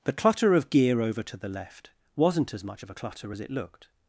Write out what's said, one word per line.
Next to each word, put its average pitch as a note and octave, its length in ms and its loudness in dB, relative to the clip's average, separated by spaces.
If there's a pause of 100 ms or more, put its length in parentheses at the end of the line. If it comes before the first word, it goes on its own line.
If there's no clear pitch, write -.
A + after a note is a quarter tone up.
The - 100 0
clutter A3 420 4
of D3 160 2
gear B2+ 280 6
over A2+ 220 -2
to - 160 -10
the G2+ 100 -10
left G2 440 -12 (240)
wasn't D#3+ 400 2
as F#2+ 80 -8
much G2+ 200 -12
of G2+ 80 -16
a G2 40 -16
clutter G#2 420 -10
as G2+ 80 -10
it G#2+ 100 -10
looked. A#2+ 380 -10 (220)